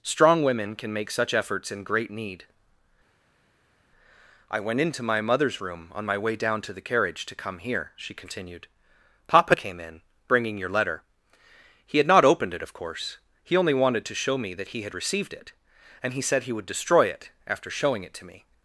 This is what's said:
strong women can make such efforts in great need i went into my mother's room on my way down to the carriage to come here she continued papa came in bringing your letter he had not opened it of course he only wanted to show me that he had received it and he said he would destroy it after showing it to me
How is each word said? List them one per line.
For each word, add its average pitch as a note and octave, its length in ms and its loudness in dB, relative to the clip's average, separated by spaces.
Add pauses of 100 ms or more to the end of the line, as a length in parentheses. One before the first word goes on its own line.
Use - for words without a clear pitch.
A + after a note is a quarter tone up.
strong D#3+ 400 4
women A2 320 -2
can G#2+ 160 -10
make G#2+ 200 -6
such - 220 -2
efforts G#2 380 -4
in G2+ 120 -10
great A2 260 -4
need G2+ 360 -12 (2000)
i G#2+ 100 -2
went A2+ 220 0
into D3+ 200 -2
my A2 200 0
mother's A#2+ 400 0
room E2+ 340 -10
on G#2 100 -6
my G2+ 140 0
way A2+ 160 -2
down A2 280 -2
to G2+ 120 -12
the F#2 80 -12
carriage G2+ 440 -2
to - 100 -14
come F#2 240 -8
here G#2+ 360 -6
she - 160 -14
continued F2+ 540 -14 (600)
papa E3 260 8
came F#2 240 -2
in D#2+ 240 -14 (240)
bringing A#2 320 2
your F#2 120 -6
letter F#2+ 340 0 (800)
he - 120 2
had D3 100 4
not F3+ 160 8
opened C3 300 6
it E2+ 80 -8
of - 120 -12
course - 440 -10 (260)
he F3 140 2
only E3+ 160 4
wanted B2+ 320 4
to A2 80 -8
show C3+ 240 -2
me G2+ 160 -6
that F#2+ 160 -10
he A2+ 140 -8
had G2+ 120 -10
received - 400 -4
it - 180 -18 (520)
and B2+ 100 -4
he C3 80 -4
said C3 220 0
he C3 80 -6
would G#2+ 140 -4
destroy C3 420 4
it - 240 -8 (160)
after - 240 -6
showing B2 320 -2
it E2 100 -18
to - 120 -14
me F2+ 200 -20 (200)